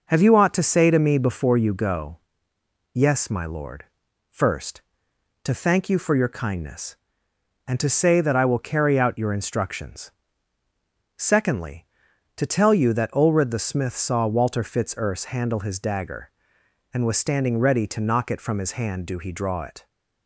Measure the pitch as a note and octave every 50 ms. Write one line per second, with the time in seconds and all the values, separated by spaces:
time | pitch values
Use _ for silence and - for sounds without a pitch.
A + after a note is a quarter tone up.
0 | _ _ E3 D#3+ F#3 A3 A3+ G#3 G3+ F3+ - - E3 - - F3 E3 E3 D#3+ D#3+
1 | D3+ D3+ D3 C#3 B2 B2+ - - - B2+ B2 A#2+ A2+ G#2+ G2 F#2+ A2 G2+ F#2 E2
2 | D2+ D2 E2 _ _ _ _ _ _ _ _ _ _ _ _ _ _ _ _ B2
3 | C3+ D3 C#3+ - - - A2+ F2+ E2 D#2+ D#2+ D#2 D2 B1 C2 D2 - _ _ _
4 | _ _ _ _ _ _ _ - D3+ A2+ E2 C#2+ - - - - _ _ _ _
5 | _ _ _ _ _ _ _ _ _ - B2+ - - F3 F3 F#3+ F#3 - G3 F3
6 | - - D3+ C3 B2+ A#2+ - - B2+ G#2+ G2 F2 D#2+ C#2 - - - - - _
7 | _ _ _ _ _ _ _ _ _ _ _ _ _ - B2+ B2 - C#3 - -
8 | - F3 E3+ F3 D#3+ D3+ C3 B2+ C3 B2+ B2 A#2 - - D#3+ D3+ D3+ D3 C#3+ C3
9 | B2+ B2 - - A2 G#2 G2+ G2+ F#2+ - - A2+ F#2+ F2+ - - D2+ B1+ - -
10 | - - _ _ _ _ _ _ _ _ _ _ _ _ _ _ _ _ _ _
11 | _ _ _ - - - G#3 G#3+ G#3+ - C#3 F#2 E2 D2+ C#2+ E2 _ _ _ _
12 | _ _ _ _ _ _ _ - D3 - - - G#3 A3 A3 F#3+ C3+ A#2 A2 A#2
13 | A2+ - - C#3 D3+ E3 D#3 D#3 C#3+ B2 A2+ G#2+ - - - C#3+ C3+ B2 - -
14 | - - B2+ A#2 A2+ A2 G#2+ A#2+ A#2+ B2 - B2 A2 - - B2 A2 - - -
15 | A2+ G2+ F#2 - - - C3+ B2 A#2+ A#2+ A2+ G#2 F#2 G#2+ F#2 F#2 - G#2+ G2+ G2
16 | F2+ - C#2 A1+ A#1 _ _ _ _ _ _ _ _ _ _ _ _ _ - B2
17 | A#2+ A2+ A2 - - - C#3+ C#3 C3+ B2 A#2 A2+ A#2+ C3+ C3 A#2+ G#2+ - - A2+
18 | G#2+ A2 A2+ B2 A#2 - A#2 - - - G#2+ G2+ F#2+ F2+ - - A#2+ G#2+ F#2+ F#2
19 | F2 D#2+ F#2 F2 E2 F#2 E2+ - G2 F#2+ F#2 E2+ D2+ - _ - _ _ _ _
20 | _ _ _ _ _